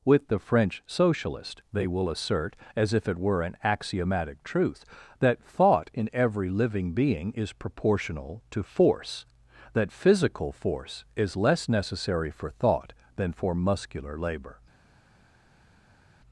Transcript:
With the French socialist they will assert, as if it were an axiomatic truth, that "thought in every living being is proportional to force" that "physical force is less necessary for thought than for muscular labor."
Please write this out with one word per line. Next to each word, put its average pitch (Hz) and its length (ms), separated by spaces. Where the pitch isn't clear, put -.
With 139 260
the 104 100
French 110 480
socialist - 720
they 101 140
will 92 240
assert, 82 460
as 110 180
if 110 140
it 87 120
were 95 220
an 85 220
axiomatic 92 800
truth, - 400
that 123 240
"thought 175 500
in 110 180
every 107 380
living 98 440
being 104 440
is 110 180
proportional 90 1000
to 104 120
force" - 640
that 107 200
"physical 156 640
force - 520
is 104 220
less 127 320
necessary 92 600
for 78 200
thought 85 420
than 90 160
for 90 220
muscular 87 640
labor." 80 420